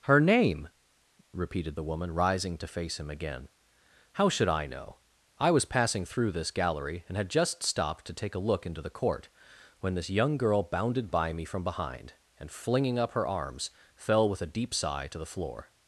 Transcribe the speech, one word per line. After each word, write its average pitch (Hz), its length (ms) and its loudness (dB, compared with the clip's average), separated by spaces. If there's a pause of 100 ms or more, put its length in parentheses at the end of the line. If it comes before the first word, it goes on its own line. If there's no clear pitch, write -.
"Her 143 140 8
name?" 151 500 4 (640)
repeated 82 460 -4
the 80 80 -6
woman, 80 300 -4
rising 90 460 2
to 95 80 -8
face 85 320 -6
him 73 120 -8
again. 73 380 -8 (640)
"How 202 160 4
should 101 200 2
I 78 160 0
know? 64 340 -12 (400)
I 156 120 4
was 151 140 4
passing 113 400 0
through 113 260 0
this 80 200 -4
gallery 82 580 -2
and 95 80 -4
had 101 120 -2
just 165 340 0
stopped - 420 -2
to - 80 -10
take 98 220 -6
a 95 100 -4
look 107 200 2
into 82 160 -6
the - 80 -8
court - 400 -2 (520)
when 95 140 0
this 87 140 -2
young 120 280 2
girl 104 260 4
bounded 113 480 -2
by 82 220 2
me 82 120 -4
from 92 180 -4
behind 78 500 -6 (240)
and 76 140 -12
flinging 123 460 0
up 117 140 0
her 104 160 0
arms, 69 440 -4 (240)
fell 110 340 4
with 95 120 -2
a 90 60 -2
deep 113 260 -4
sigh 71 360 -4
to - 100 -10
the 80 60 -6
floor. 67 440 -8 (180)